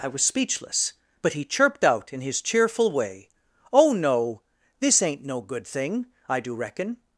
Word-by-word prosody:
I - - -3
was 135 +1 -1
speechless, 260 -2 +1 0.3
but 170 -2 0
he 145 -2 -6
chirped 280 - +2
out - - +3
in 135 -2 -10
his 135 -1 -3
cheerful 225 0 +2
way: 95 - -5 0.4
"Oh, 290 +3 +7
no; 120 - 0 0.4
this 270 -6 +6
ain't 145 -7 -3
no 130 -3 -6
good 120 - -9
thing, 205 - -4 0.2
I 130 -1 0
do 120 0 -8
reckon!" 185 - -7
145 Hz, 175 wpm, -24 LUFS, -, 0.4 s, Oh